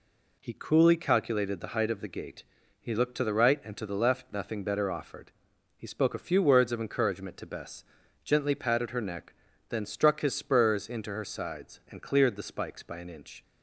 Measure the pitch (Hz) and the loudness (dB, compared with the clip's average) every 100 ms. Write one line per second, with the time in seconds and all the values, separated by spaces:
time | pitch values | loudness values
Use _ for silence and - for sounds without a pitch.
0 | _ _ _ _ - 113 - 160 170 170 | _ _ _ _ -12 -12 2 6 6 4
1 | - 120 - 107 98 95 101 117 110 101 | 4 2 2 -2 0 -4 -4 -2 -2 -2
2 | 101 92 73 - _ _ _ _ - 110 | -6 -8 -10 -12 _ _ _ _ -4 -2
3 | 123 - 113 104 120 143 110 104 101 101 | -2 -2 -2 4 4 2 -4 -10 -6 0
4 | 120 127 - 104 - 107 98 101 101 85 | 0 0 -4 -8 -6 -4 -2 0 0 -4
5 | - - - _ _ _ _ _ 110 - | -8 -16 -18 _ _ _ _ _ -16 -2
6 | 131 110 - 185 160 127 117 117 113 - | -2 -2 0 2 6 6 4 -2 -4 -2
7 | 110 92 95 - - 85 - - _ _ | -2 -2 -10 -10 -10 -10 -10 -16 _ _
8 | _ _ - 147 143 139 123 117 120 123 | _ _ 0 0 2 -2 0 0 0 -4
9 | 101 85 - _ _ _ _ 113 104 - | -4 -8 -12 _ _ _ _ -6 -6 4
10 | 156 - 143 - - 127 113 104 - 120 | 4 4 -2 -4 2 4 4 2 -4 -8
11 | 107 101 104 - 87 78 71 - _ 101 | -6 -8 -8 -6 -6 -8 -14 -20 _ -16
12 | - 139 131 101 - - 85 - - 87 | 0 4 4 2 -10 -6 -6 -8 -14 -12
13 | 87 80 - - _ _ | -10 -12 -16 -20 _ _